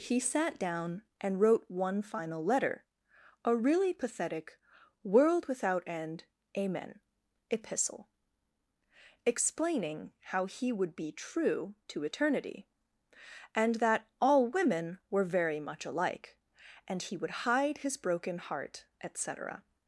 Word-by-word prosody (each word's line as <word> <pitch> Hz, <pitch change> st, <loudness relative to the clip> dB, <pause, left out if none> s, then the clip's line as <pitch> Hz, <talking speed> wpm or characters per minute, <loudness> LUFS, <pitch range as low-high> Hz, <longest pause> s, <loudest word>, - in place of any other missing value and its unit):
He 245 Hz, 0 st, +1 dB
sat 305 Hz, +5 st, +1 dB
down 170 Hz, +1 st, -3 dB, 0.2 s
and 195 Hz, 0 st, -1 dB
wrote 225 Hz, 0 st, +6 dB
one 190 Hz, +2 st, -1 dB
final 160 Hz, -6 st, -6 dB
letter 270 Hz, -, +1 dB, 0.6 s
a 235 Hz, -, +4 dB
really 330 Hz, +11 st, +4 dB
pathetic 175 Hz, -, -5 dB, 0.5 s
"world 295 Hz, -, +6 dB
without 190 Hz, -9 st, 0 dB
end, 165 Hz, 0 st, -7 dB, 0.3 s
amen," 195 Hz, -2 st, -4 dB, 0.5 s
epistle; -, -, -1 dB, 1.2 s
explaining 310 Hz, -, +1 dB, 0.2 s
how 185 Hz, 0 st, +1 dB
he 250 Hz, +6 st, -3 dB
would 190 Hz, -7 st, -2 dB
be 155 Hz, -2 st, -6 dB
true 210 Hz, -, -2 dB
to 150 Hz, -, -5 dB
Eternity, 285 Hz, -, -1 dB, 0.9 s
and 225 Hz, +1 st, +3 dB
that 220 Hz, -1 st, +4 dB
all 265 Hz, 0 st, +7 dB
women 185 Hz, -, +1 dB
were 195 Hz, -2 st, +2 dB
very 165 Hz, -4 st, +2 dB
much 150 Hz, -, -8 dB
alike, -, -, -3 dB, 0.5 s
and 185 Hz, -2 st, -4 dB
he 190 Hz, -, -6 dB
would 160 Hz, -1 st, -5 dB
hide 275 Hz, +4 st, +3 dB
his 280 Hz, -1 st, -2 dB
broken 180 Hz, -6 st, -2 dB
heart, -, -, -8 dB
et -, -, -10 dB
cetera. -, -, -5 dB
205 Hz, 125 wpm, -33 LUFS, 175-265 Hz, 1.2 s, all